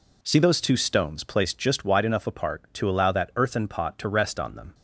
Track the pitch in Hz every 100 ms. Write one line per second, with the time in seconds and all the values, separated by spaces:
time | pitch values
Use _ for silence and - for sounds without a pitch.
0 | _ _ - 151 175 160 - 127 - 104
1 | 78 78 - 107 95 - 127 139 98 98
2 | 110 110 - - 78 76 _ - 101 92
3 | 95 95 90 117 127 120 107 - 80 -
4 | 107 104 104 - 62 55 78 -